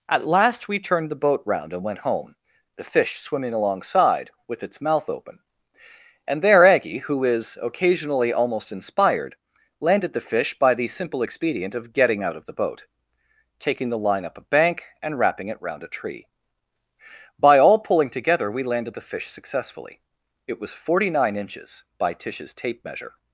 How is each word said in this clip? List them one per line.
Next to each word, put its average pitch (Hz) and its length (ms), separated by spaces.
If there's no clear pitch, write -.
At 160 180
last 202 400
we 202 120
turned 170 300
the 151 60
boat 143 300
round 82 280
and 90 100
went 104 160
home, 101 360
the - 60
fish - 360
swimming 131 360
alongside, 101 800
with 117 160
its - 180
mouth 151 280
open. - 300
And 147 160
there 190 220
Aggie, 160 340
who 135 260
is 117 360
occasionally 147 720
almost 117 380
inspired, 98 640
landed 180 320
the 113 80
fish - 360
by 127 180
the 117 120
simple 151 360
expedient 110 540
of 117 180
getting 117 300
out 85 120
of 78 100
the - 80
boat, 80 340
taking 131 300
the 117 80
line 101 280
up - 120
a - 40
bank 165 440
and 151 160
wrapping 98 300
it 107 140
round 80 220
a 82 60
tree. 69 380
By 143 200
all 190 200
pulling 165 300
together 120 420
we 127 120
landed 120 320
the 101 60
fish - 260
successfully. - 720
It 120 120
was 104 140
forty 190 360
nine 127 260
inches - 480
by 87 140
Tish's - 400
tape - 320
measure. - 300